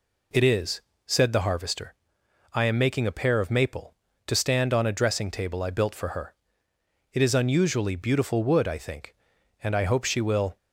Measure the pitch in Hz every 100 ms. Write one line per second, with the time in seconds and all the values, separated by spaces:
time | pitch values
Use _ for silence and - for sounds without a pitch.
0 | _ _ _ 127 127 104 85 - _ _
1 | - - 123 110 95 87 92 - - _
2 | _ _ _ _ _ 117 117 113 131 135
3 | 113 - 131 120 95 120 131 - - _
4 | _ _ - 117 - 127 127 120 113 101
5 | 117 - 101 - 92 92 92 95 107 -
6 | 87 - 76 _ _ _ _ _ _ _
7 | _ 127 131 127 123 143 185 123 101 92
8 | 113 139 127 117 113 165 98 80 - 73
9 | - _ _ _ _ _ 107 104 95 127
10 | - 123 107 104 98 - _